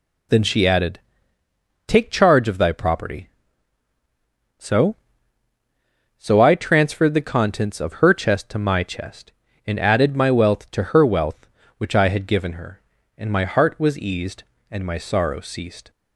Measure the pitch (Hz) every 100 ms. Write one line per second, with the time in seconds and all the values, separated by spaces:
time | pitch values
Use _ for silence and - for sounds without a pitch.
0 | _ _ _ 113 104 110 92 92 87 85
1 | _ _ _ _ _ _ _ _ - 226
2 | 226 - 190 139 113 95 87 82 85 82
3 | - 73 - _ _ _ _ _ _ _
4 | _ _ _ _ _ _ - 104 175 -
5 | _ _ _ _ _ _ _ _ _ _
6 | _ _ - 107 123 175 - 156 151 -
7 | 156 151 - 131 107 - 104 - 80 -
8 | - 190 - 101 - 107 101 92 90 -
9 | - - - _ _ _ - 104 101 113
10 | 139 135 135 127 107 104 - - 98 156
11 | 139 92 78 - _ _ _ _ 107 107
12 | 98 101 98 101 90 85 85 92 _ _
13 | _ _ 107 98 92 - 160 - 151 143
14 | 98 90 92 - _ _ _ 101 92 85
15 | - 101 82 69 - - 87 - _ _
16 | _